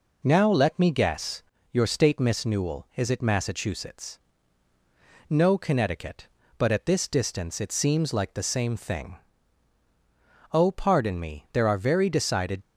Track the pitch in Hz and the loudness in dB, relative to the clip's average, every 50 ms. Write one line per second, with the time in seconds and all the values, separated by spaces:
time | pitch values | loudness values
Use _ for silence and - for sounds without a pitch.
0 | _ _ _ _ - 127 151 185 208 220 202 139 131 156 _ - 180 175 135 - | _ _ _ _ 2 4 4 6 6 4 4 4 4 2 _ 2 2 2 4 2
1 | 104 85 76 - - - - - _ _ _ _ _ _ - 120 117 - - - | 2 2 0 -4 -8 -10 -10 -12 _ _ _ _ _ _ 0 0 0 0 2 4
2 | 160 151 147 - 131 117 117 - - 117 107 101 92 85 73 69 - _ _ - | 4 4 4 2 0 0 0 0 -2 -2 -2 -2 -2 -4 -6 -8 -10 _ _ -4
3 | 127 110 127 - 123 113 104 95 - - 95 - - 110 92 - - - - - | -2 -2 -2 0 2 2 2 2 0 -4 -6 -4 -4 -6 -6 -6 -10 -14 -14 -14
4 | - - - _ _ _ _ _ _ _ _ _ _ _ _ _ _ _ _ _ | -16 -16 -16 _ _ _ _ _ _ _ _ _ _ _ _ _ _ _ _ _
5 | _ _ - - _ _ 156 147 170 185 196 185 - - 147 127 110 90 85 - | _ _ -20 -20 _ _ 2 4 4 4 2 0 0 0 2 2 2 0 -2 -6
6 | - 90 - - - _ _ _ _ _ _ _ 135 110 110 104 _ - 185 180 | -8 -14 -14 -14 -20 _ _ _ _ _ _ _ 0 2 2 0 _ 0 0 0
7 | - - - 143 113 - - 98 87 85 - - 107 - - - - 143 147 160 | -2 -2 0 -2 -2 -2 -6 -6 -8 -8 -6 -8 -6 -6 -4 -2 0 2 2 0
8 | 165 139 - 107 95 - _ 107 95 - - 127 120 120 117 - - - 95 78 | 0 0 -2 -4 -4 -4 _ -6 -6 -4 -2 -2 -2 -2 -4 -6 -6 -6 -6 -6
9 | 67 92 85 - _ _ _ _ _ _ _ _ _ _ _ _ _ _ _ _ | -6 -12 -16 -18 _ _ _ _ _ _ _ _ _ _ _ _ _ _ _ _
10 | _ _ _ _ _ _ _ _ - _ - 160 175 190 - - - 196 190 151 | _ _ _ _ _ _ _ _ -14 _ 2 2 2 2 0 -2 0 2 2 2
11 | 113 104 90 87 85 78 78 69 _ _ - 123 113 110 104 95 95 127 160 185 | 2 0 -4 -4 -6 -8 -10 -12 _ _ -2 0 2 2 0 0 0 0 0 2
12 | 190 196 151 147 - - - 95 92 90 98 98 - _ _ | 0 0 0 -2 -2 0 -2 -2 -2 -4 -6 -8 -8 _ _